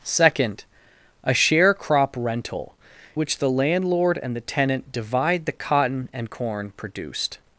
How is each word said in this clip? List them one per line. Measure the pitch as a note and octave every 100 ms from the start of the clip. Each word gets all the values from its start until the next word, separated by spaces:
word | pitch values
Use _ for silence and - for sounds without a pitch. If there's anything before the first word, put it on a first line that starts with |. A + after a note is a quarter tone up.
Second, | - - D#3+ - A#2+ G2+ - _ _ _ _ _
a | C3
share | B2+ - D#3 F#3+
crop | F#3+ - D3 C#3 B2
rental, | A#2+ A#2 - F2 - _ - - - D3+
which | D3+ -
the | C3+
landlord | C3 C#3+ F3+ F#3 F3 F3 E3+
and | B2+ A#2+
the |
tenant | - - C3+ C3+ -
divide | B2 G#2+ B2+ D3+ F3+ D3+
the |
cotton | - - C#3+ C3 C3 B2+
and | B2+ A#2
corn | - A#2+ G#2 G#2 -
produced. | G2+ - D#2 - - - _